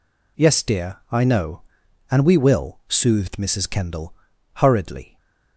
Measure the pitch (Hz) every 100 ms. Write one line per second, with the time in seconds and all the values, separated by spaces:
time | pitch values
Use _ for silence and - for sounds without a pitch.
0 | _ _ _ - 156 - - 98 90 -
1 | _ 117 127 117 78 87 - _ _ _
2 | _ 131 143 180 131 104 64 - _ -
3 | 123 107 92 - 98 101 90 104 87 82
4 | 80 - _ _ _ - 143 117 85 65
5 | - _ _ _ _